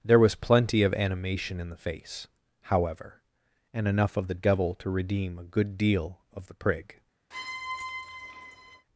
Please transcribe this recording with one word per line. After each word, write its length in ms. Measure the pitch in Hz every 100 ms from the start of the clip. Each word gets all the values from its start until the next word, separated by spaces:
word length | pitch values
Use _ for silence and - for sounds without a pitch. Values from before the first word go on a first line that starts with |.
There 160 | 107 117
was 140 | 110
plenty 480 | - - 120 117 113
of 140 | 101
animation 640 | 101 98 92 92 95 - 92
in 100 | 87
the 80 | 85
face, 520 | 87 80 - - - _ _ _
however, 600 | - 95 87 82 - _ _ _ _ _ _
and 120 | 117 104
enough 300 | 101 104 -
of 120 | 92
the 60 |
devil 400 | 90 104 95 87 87
to 140 | 95
redeem 480 | 95 92 101 95 87
a 60 |
good 320 | 87 107 104 95
deal 460 | 104 98 80 92 _
of 160 | - 95
the 60 |
prig. 480 | - 104 80 - - _ _ _ 1017 1017 1017 1017 1017 1017 1017 1017 1017 1017 1017 1017 1017 1017 1017 988